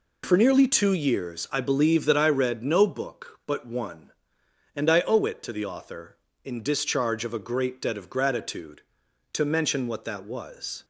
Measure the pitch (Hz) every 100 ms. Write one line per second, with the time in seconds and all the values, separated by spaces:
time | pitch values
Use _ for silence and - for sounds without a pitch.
0 | _ _ - 185 247 269 262 - 202 185
1 | 143 110 87 85 - 135 123 135 156 160
2 | 131 147 156 135 123 117 127 170 202 123
3 | 92 - - - - 143 123 120 104 80
4 | - _ _ _ _ _ _ - 151 165
5 | 180 220 127 90 - 104 101 87 - 87
6 | 85 _ _ _ 139 120 113 143 - 139
7 | 120 113 113 110 101 127 127 - 127 104
8 | 87 131 139 120 - 95 78 - _ _
9 | _ _ _ - 147 160 156 139 120 113
10 | - 104 101 123 78 - - -